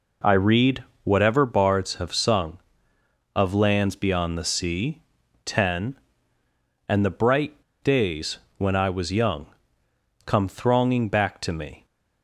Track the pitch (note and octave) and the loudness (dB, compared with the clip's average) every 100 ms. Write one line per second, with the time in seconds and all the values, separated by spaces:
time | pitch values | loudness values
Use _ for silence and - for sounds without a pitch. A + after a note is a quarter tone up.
0 | _ _ G#2 G2 G2+ A2+ C3 B2+ - _ | _ _ 2 4 4 4 2 0 -12 _
1 | - G2 G#2+ B2 C3 G#2 G2 G2 F#2 - | 0 2 2 2 0 2 2 0 -4 -8
2 | E2+ - - G#2 D#2+ E2 _ _ _ _ | -8 -4 0 0 -2 -12 _ _ _ _
3 | _ _ _ G2+ F#2+ G2+ G#2 G2+ G2 - | _ _ _ -2 0 2 2 2 0 -2
4 | G2 F2+ E2+ E2 E2 - F2 F2 B2+ D#3+ | -2 0 -2 -4 -4 -4 -4 -4 -6 -8
5 | _ _ _ _ - - F#2 F2 A2 C#3 | _ _ _ _ -6 0 0 0 -6 -10
6 | _ _ _ _ _ _ _ _ - G2+ | _ _ _ _ _ _ _ _ -2 0
7 | G2+ - A#2 C3+ D3+ _ _ _ - C3+ | 0 2 2 2 -2 _ _ _ 0 2
8 | G2 D#2 - - _ _ G2 F#2+ F#2+ F#2 | 0 -2 -8 -12 _ _ -2 0 0 -2
9 | E2+ G2 A#2 D2+ C#2+ _ _ _ _ _ | -2 0 0 -2 -10 _ _ _ _ _
10 | _ _ - A2 G2 - B2 B2 B2+ B2+ | _ _ -2 0 0 -2 0 2 2 0
11 | A2 G#2 F#2+ - - D#2+ D2 - _ _ | 0 0 -2 -4 -8 -6 -8 -14 _ _
12 | _ _ | _ _